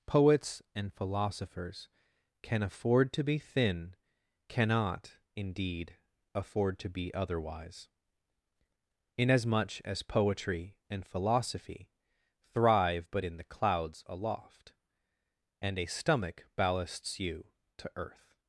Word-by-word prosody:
Poets 150 -1 +6
and 100 -2 -5
philosophers 95 -2 -4 0.5
can 110 -2 0
afford 120 +6 +4
to 155 - +1
be 150 +1 +2
thin 95 - 0 0.5
cannot, 110 -4 +1 0.2
indeed, 90 -4 -5 0.4
afford 100 -1 -1
to 105 - -6
be 90 -1 -6
otherwise; 85 -1 -5 1.3
inasmuch 115 -4 +4
as 95 -5 -3
poetry 100 -2 0
and 100 -2 -6
philosophy 110 +7 -1 0.5
thrive 90 -8 +4
but 100 -2 -1
in 85 -2 -5
the 85 - -12
clouds 80 -2 -1
aloft, 105 +4 -7 0.9
and 100 -1 -2
a 90 - 0
stomach - - 0
ballasts 90 -1 0
you - - -5 0.3
to - - -10
earth. - - -11
95 Hz, 105 wpm, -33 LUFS, 90-110 Hz, 1.3 s, Poets